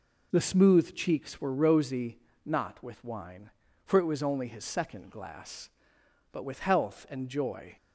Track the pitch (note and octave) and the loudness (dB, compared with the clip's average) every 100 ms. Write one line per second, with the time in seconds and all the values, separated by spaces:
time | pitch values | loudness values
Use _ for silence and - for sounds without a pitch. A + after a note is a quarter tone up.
0 | _ _ _ F3 - F#3 G3 F3+ - - | _ _ _ 0 2 6 8 8 4 -6
1 | - D3+ - - C#3 C3 D#3 D#3+ C3 B2+ | -2 -2 -2 -8 -6 2 4 4 2 -4
2 | A#2+ A#2 _ _ - D3+ A2+ - A#2+ - | -6 -10 _ _ -4 -4 -4 -10 -16 -12
3 | A#2+ A2 F2 F#2 G#2+ _ _ _ - G3 | -10 -10 -10 -16 -20 _ _ _ 2 2
4 | E3+ D3 C#3+ C#3 B2 G#2 - - D#3+ G2 | 2 -2 -2 -4 -6 -10 -8 -6 -6 -10
5 | F2+ G#2+ F2+ D#2+ - - - _ _ _ | -16 -14 -14 -14 -16 -18 -18 _ _ _
6 | _ _ _ - A#2+ - F#3+ F#3 G#2 - | _ _ _ -10 -10 -8 0 2 0 -8
7 | - C3+ C3 C#3 B2+ F#2 F2+ - _ | -14 -10 -6 -4 -4 -6 -14 -20 _